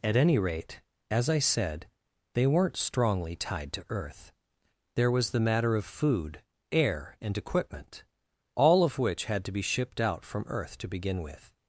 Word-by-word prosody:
"At 110 0 +1
any 145 +3 +6
rate, 85 -4 -4 0.3
as 120 +5 +1
I 160 -1 +3
said, 90 - +1 0.5
they 125 +2 +3
weren't 175 +6 +3
strongly 100 -9 0
tied 75 -6 -5
to - - -5
Earth. - - -8 0.6
There 120 0 +4
was 125 -2 +2
the 120 - +1
matter 115 0 +2
of 105 - -1
food, 95 - -2 0.3
air, 75 +1 +1
and 105 -2 -4
equipment, 105 - -4 0.5
all 165 +7 +7
of 145 -4 0
which 125 - 0
had 100 -4 -2
to 95 - -6
be 100 0 -3
shipped 125 +6 -2
out 110 -2 0
from - - -6
Earth - - -6
to - - -7
begin 95 -1 -4
with. 75 -3 -14
110 Hz, 175 wpm, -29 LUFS, 90-125 Hz, 0.6 s, all